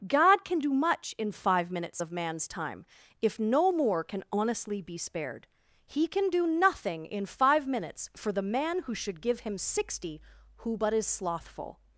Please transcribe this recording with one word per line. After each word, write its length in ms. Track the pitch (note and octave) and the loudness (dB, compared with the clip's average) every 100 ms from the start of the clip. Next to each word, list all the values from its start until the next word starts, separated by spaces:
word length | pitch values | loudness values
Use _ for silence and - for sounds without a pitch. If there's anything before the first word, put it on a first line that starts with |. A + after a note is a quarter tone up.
| F#3+ | 2
God 360 | C#4 F4 G4 | 4 6 6
can 140 | - F4 | 4 0
do 160 | C#4 | 4
much 400 | C4+ E4 - - - | 4 2 0 -4 -4
in 120 | G#3+ | -4
five 380 | - G3+ F3+ F3 | 0 4 4 4
minutes 320 | F3+ E3+ - | -4 -6 -6
of 140 | E3 | -6
man's 340 | F3 E3+ D#3+ - | -4 -4 -4 -6
time 380 | F#3+ D3+ F#2 - - - _ | -6 -6 -8 -16 -20 -20 _
if 160 | A3 - | -2 0
no 360 | A3 C4+ F#4 | 2 4 4
more 320 | F4 B3+ E3+ | 4 2 2
can 180 | D#3+ G3 - | -2 -8 -4
honestly 500 | G3+ A3 A3+ - G3+ | 0 0 -2 -4 -6
be 160 | D#3+ E3+ | -6 -10
spared. 520 | - E3+ C#3 A2+ - _ _ _ | -8 -6 -6 -8 -16 _ _ _
He 220 | _ C#4+ E4 | _ -2 0
can 220 | G4 G4 | 2 2
do 180 | F4 E4+ | 2 2
nothing 580 | E4 F#4 - G3 D#3+ | 4 2 2 -6 -6
in 200 | D#3+ G#3 | -6 -6
five 420 | G3 - C4 D4+ C4+ | -6 2 4 4 2
minutes 420 | B3+ D#3+ - - | -4 -4 -10 -16
for 160 | - A3 | -6 -2
the 120 | G3 | -2
man 400 | G3 A#3+ D#4 F4+ | 0 -2 0 -2
who 120 | C#4 | -4
should 260 | G#3 - E3 | -6 -6 -4
give 200 | A#3 A#3 | -2 -2
Him 160 | A3 G3 | -4 -6
sixty, 640 | - G#4 G#4 - F3 D3+ - - - - | -4 -4 -4 -6 -8 -10 -16 -20 -20 -8
who 180 | A#3 A3 | -6 0
but 160 | G#3+ | 2
is 140 | A3 G#3+ | 0 -2
slothful. 760 | - F3+ E3+ - - D3 - _ | -4 -4 -4 -8 -12 -12 -12 _